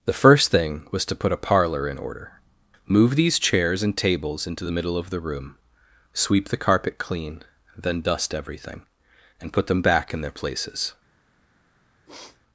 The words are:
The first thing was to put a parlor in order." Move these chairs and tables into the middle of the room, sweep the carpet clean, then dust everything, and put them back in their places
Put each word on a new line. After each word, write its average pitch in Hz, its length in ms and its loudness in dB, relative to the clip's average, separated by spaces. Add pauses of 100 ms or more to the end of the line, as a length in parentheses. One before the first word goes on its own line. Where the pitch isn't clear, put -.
The - 80 0
first 143 360 6
thing 78 400 0
was 95 160 -2
to 95 100 -6
put 95 160 -2
a 87 60 -2
parlor 82 500 0
in 69 120 -8
order." - 320 -12 (560)
Move 113 280 6
these 165 220 2
chairs 92 460 0
and 104 120 0
tables 87 520 -2
into 87 180 -8
the 87 80 -4
middle 87 260 -2
of 87 140 -4
the 92 100 -4
room, 73 360 -8 (580)
sweep - 360 2
the - 80 -2
carpet - 420 0
clean, 80 420 -8 (380)
then 85 240 -2
dust 87 340 -2
everything, 76 460 -10 (580)
and 80 140 -10
put - 140 0
them 92 140 2
back 85 320 2
in 78 80 -6
their 73 120 -8
places - 600 -8 (1600)